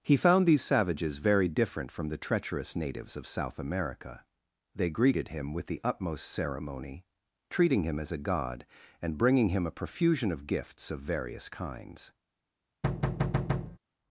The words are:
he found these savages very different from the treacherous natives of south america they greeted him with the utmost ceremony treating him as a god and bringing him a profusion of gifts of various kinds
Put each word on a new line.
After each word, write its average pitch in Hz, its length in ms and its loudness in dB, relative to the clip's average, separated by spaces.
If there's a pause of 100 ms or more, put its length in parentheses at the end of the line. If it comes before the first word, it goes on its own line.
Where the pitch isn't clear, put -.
he 143 140 6
found 180 300 6
these 156 180 6
savages 85 540 2
very 98 300 4
different 78 440 -2
from 78 160 -4
the 76 100 -4
treacherous - 560 -4
natives 65 420 -4
of 69 120 -10
south - 320 -6
america 73 640 -6 (500)
they 92 160 0
greeted 90 380 2
him 73 240 -6
with 85 140 -4
the - 180 -6
utmost 87 420 -4
ceremony 71 800 -6 (460)
treating 143 340 4
him 78 160 0
as 78 120 -4
a 80 60 -2
god 71 480 -4 (360)
and 82 160 -4
bringing 123 320 6
him 90 160 2
a 82 60 -2
profusion 131 600 0
of 73 140 -4
gifts - 440 -6
of 73 120 -6
various 67 480 -4
kinds 60 640 -10 (2000)